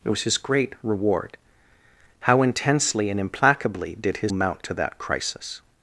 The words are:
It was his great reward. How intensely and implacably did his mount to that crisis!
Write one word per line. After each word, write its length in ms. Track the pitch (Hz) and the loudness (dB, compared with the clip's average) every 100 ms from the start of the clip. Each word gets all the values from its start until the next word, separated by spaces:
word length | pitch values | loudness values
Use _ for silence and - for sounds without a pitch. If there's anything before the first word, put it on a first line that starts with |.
It 60 | 113 | -2
was 140 | 104 | -2
his 160 | 113 - | -2 -2
great 340 | - 135 123 - | 0 0 0 -4
reward. 560 | 113 101 104 92 - - _ _ _ _ _ _ _ _ | -4 0 2 0 -2 -16 _ _ _ _ _ _ _ _
How 200 | - 127 | 4 4
intensely 680 | 131 120 143 147 - 110 104 | 4 2 2 2 2 0 0
and 80 | 101 | 0
implacably 800 | 95 - 139 139 117 95 82 85 | -2 4 4 4 -2 -4 -8 -4
did 160 | 98 - | -4 -2
his 160 | 107 | -2
mount 320 | 98 95 - | 0 0 -2
to 100 | - | -8
that 240 | 85 73 - | -4 -4 -4
crisis! 640 | - 67 - - - - _ _ | -4 -2 -4 -8 -14 -14 _ _